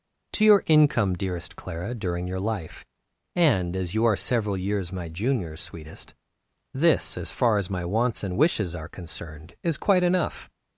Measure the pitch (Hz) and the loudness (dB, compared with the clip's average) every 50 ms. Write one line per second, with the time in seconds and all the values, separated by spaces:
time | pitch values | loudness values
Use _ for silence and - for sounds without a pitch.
0 | _ _ _ _ _ _ - - 214 214 208 196 - - 160 151 151 139 - 117 | _ _ _ _ _ _ -2 4 6 6 6 6 6 4 6 6 6 6 4 0
1 | 104 95 90 87 98 95 90 85 - - - - - - 82 82 87 104 127 110 | 2 2 0 0 0 -2 -2 -4 -6 -8 -10 -10 -8 -6 -4 -4 -4 -4 -4 -2
2 | 98 90 87 87 90 90 92 92 95 110 110 95 82 - - - - _ _ _ | -2 -2 -2 -2 -2 -2 -2 -2 -2 -2 -2 -4 -6 -10 -12 -16 -18 _ _ _
3 | _ _ _ _ _ _ _ 175 175 151 107 95 90 87 87 92 92 85 90 110 | _ _ _ _ _ _ _ 2 4 4 4 2 0 0 -2 -2 -2 0 0 2
4 | 113 117 104 - - - 127 117 104 107 98 95 92 101 104 101 92 82 95 92 | 2 2 2 2 2 2 2 0 0 0 -2 -2 0 0 -2 -2 -2 -4 -6 -6
5 | 87 82 80 85 104 127 - - 87 80 78 - - - - 82 76 76 - - | -6 -6 -6 -2 0 0 0 0 -2 -4 -6 -6 -6 -6 -6 -10 -10 -10 -10 -10
6 | - - - _ _ _ _ _ _ _ _ _ _ _ - 131 151 170 127 - | -12 -12 -14 _ _ _ _ _ _ _ _ _ _ _ -4 2 2 4 4 2
7 | - - - - 90 - - - 131 117 107 101 98 92 95 90 85 87 98 110 | 0 -2 -2 -2 -4 -6 -2 0 2 2 4 2 0 0 -2 -2 -2 0 0 0
8 | 120 123 - - - 95 90 101 147 175 - - 101 87 82 80 78 76 - - | 0 0 0 -2 -2 -2 2 2 2 2 2 -2 -2 -2 -4 -6 -8 -8 -10 -10
9 | 85 82 - - 85 80 78 78 78 - - _ - 170 156 - - - 190 180 | -6 -4 -4 -4 -4 -8 -10 -12 -14 -16 -18 _ -2 -2 -2 0 2 2 2 4
10 | 175 175 180 180 139 85 - - - - _ _ _ _ _ | 4 2 2 2 0 -2 -4 -10 -14 -16 _ _ _ _ _